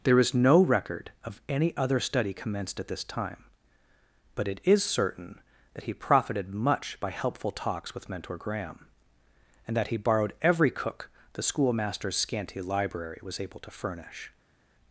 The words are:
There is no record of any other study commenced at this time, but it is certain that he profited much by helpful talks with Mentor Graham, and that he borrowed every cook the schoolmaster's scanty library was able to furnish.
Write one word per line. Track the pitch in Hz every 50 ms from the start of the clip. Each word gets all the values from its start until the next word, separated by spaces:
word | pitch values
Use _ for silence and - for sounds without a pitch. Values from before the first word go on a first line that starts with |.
| _
There | 135 123 123
is | 120 - -
no | 123 123 131 147 180
record | 190 139 123 101 - - 87 87 - - - _ -
of | - 101 - _
any | - 143 139 160 170 -
other | - 135 127 135 123
study | - - - 131 110 101 95
commenced | - - 113 104 101 98 - - -
at | 95
this | - 95 - -
time, | - - 120 104 87 - - - - _ _ _ _ _ _ _ _ _ _ _ _ _ _ _ _ _
but | - 104
it | 101 98 - -
is | 180 202 202 -
certain | - - - 104 92 - - 90 - - - _ _ _ _ _ _ _
that | - -
he | 117 101
profited | - - - 147 135 - - 113 104 92 95 98
much | 104 113 139 139 - - - - -
by | - 95
helpful | 90 - - 127 - - - 107
talks | - - - 110 92 85 - - -
with | 98 - -
Mentor | 95 87 - - 90
Graham, | 85 - 107 107 107 92 78 76 - - - _ _ _ _ _ _ _ _ _ _ _ _ _ _ _
and | - 117
that | 117 107 -
he | 117
borrowed | 107 104 120 110 110 107 101 - _
every | - 170 175 160 165 135
cook | - - - - - _ - - _ - - _ _
the | - 117
schoolmaster's | - - 156 139 127 117 113 107 104 95 - - 98 90
scanty | - - - - 110 98 - - 98
library | 90 90 98 98 101 92 - 85 85 80 80 -
was | - 95 90 -
able | 98 92 - -
to | - -
furnish. | - - - 98 87 85 80 - - - - - _ _ _ _ _ _ _ _ _ _ _ _